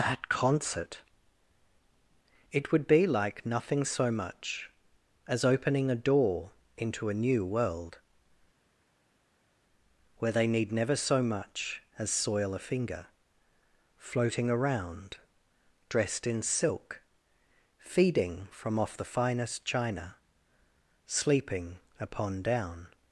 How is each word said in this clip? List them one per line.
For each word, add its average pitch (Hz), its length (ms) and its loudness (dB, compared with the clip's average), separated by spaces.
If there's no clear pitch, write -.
That - 220 -4
concert! - 720 0
It 143 200 0
would 151 160 2
be 160 180 8
like 104 400 0
nothing 117 380 0
so 131 260 0
much - 640 -6
as 123 180 0
opening 135 460 2
a 123 40 2
door 117 540 2
into 113 340 -4
a 101 100 -2
new 117 260 2
world, 90 540 -4
where 113 160 0
they 113 120 4
need 113 280 2
never 117 200 2
so 131 280 2
much - 580 -4
as 107 120 -2
soil 101 440 0
a 95 40 -4
finger: 101 480 -4
floating 120 540 0
around, 101 680 -2
dressed - 380 0
in 113 160 0
silk, - 580 -2
feeding 98 720 2
from 110 260 -2
off 107 220 0
the - 160 -8
finest 123 520 -2
china, 104 500 -4
sleeping 92 720 -2
upon 98 420 -6
down. 92 460 -4